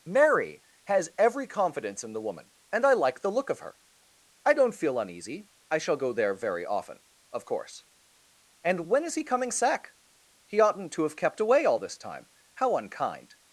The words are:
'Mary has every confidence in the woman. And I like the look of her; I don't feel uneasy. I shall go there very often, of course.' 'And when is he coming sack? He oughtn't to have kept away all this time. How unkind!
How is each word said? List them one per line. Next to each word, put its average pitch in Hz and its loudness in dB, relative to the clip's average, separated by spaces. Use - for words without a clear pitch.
'Mary 180 2
has 185 0
every 233 2
confidence 143 -2
in 110 -10
the 110 -4
woman. 98 -8
And 233 2
I 269 6
like 143 2
the 202 -2
look 254 -4
of 151 -4
her; - -16
I 294 6
don't 269 4
feel 131 0
uneasy. 101 -8
I 160 0
shall 160 0
go 131 -2
there 104 2
very 95 -4
often, 95 -6
of 117 -8
course.' - -6
'And 170 -2
when 262 2
is 339 -8
he 311 -4
coming 247 -2
sack? - -2
He 208 -2
oughtn't 196 2
to 160 0
have 156 -2
kept - -2
away 220 4
all 123 4
this - -8
time. 71 -12
How 247 0
unkind! 98 -6